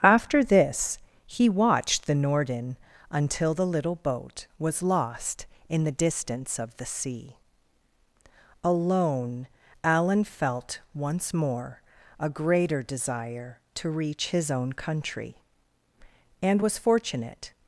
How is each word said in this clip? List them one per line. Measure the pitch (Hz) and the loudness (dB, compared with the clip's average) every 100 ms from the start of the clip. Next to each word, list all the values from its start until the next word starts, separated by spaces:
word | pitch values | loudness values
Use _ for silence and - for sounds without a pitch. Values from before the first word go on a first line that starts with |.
After | 196 233 - 294 | 8 6 4 2
this, | 247 196 139 - - - - _ | 6 6 6 0 -6 -8 -14 _
he | - - 240 | -16 2 4
watched | 190 226 165 - - - | 6 4 2 0 -2 0
the | |
Norden | 147 143 147 131 120 123 127 - - - | 0 2 0 0 -4 -6 -10 -16 -20 -6
until | 147 147 - 160 | -2 0 0 0
the | 160 | 2
little | 185 165 165 | 0 0 -2
boat | 175 143 123 - - - _ | -2 -2 -4 -8 -18 -18 _
was | 160 151 | -4 -2
lost | 185 185 117 117 - - - - - | 0 0 0 -4 -10 -10 -14 -20 -4
in | 160 | 0
the | 156 | 0
distance | 135 165 - - 123 131 - | 0 0 0 -6 -8 -6 -8
of | 113 - | -8 -10
the | |
sea. | 123 - 139 120 120 - _ _ _ _ _ _ _ _ _ _ _ _ | -10 -8 -8 -8 -14 -20 _ _ _ _ _ _ _ _ _ _ _ _
Alone, | 175 175 170 185 170 131 120 120 127 _ _ - | 0 2 2 2 2 0 -4 -8 -12 _ _ -4
Alan | 160 165 175 202 | 2 2 4 2
felt | 208 - 143 123 - - _ | 0 -2 -2 -2 -8 -14 _
once | 147 143 175 - | -6 -4 -4 -2
more | 165 147 120 131 123 _ _ - - | -2 -2 -4 -8 -16 _ _ -20 -6
a | 151 | -6
greater | 139 160 175 175 147 | -2 2 2 2 -2
desire | 117 135 - 120 117 120 123 - _ | -4 -6 -4 -4 -6 -10 -12 -18 _
to | - 165 | -8 -6
reach | 156 156 151 - | -4 -4 -4 -2
his | 175 151 | 0 0
own | 131 127 | -2 -2
country. | 131 - 156 - - 113 - _ _ _ _ _ _ - _ _ _ | -4 -4 -4 -4 -8 -12 -16 _ _ _ _ _ _ -20 _ _ _
And | 190 202 | 2 2
was | 214 - | 2 0
fortunate. | 233 233 - 127 113 - - _ | 2 2 0 -8 -8 -12 -18 _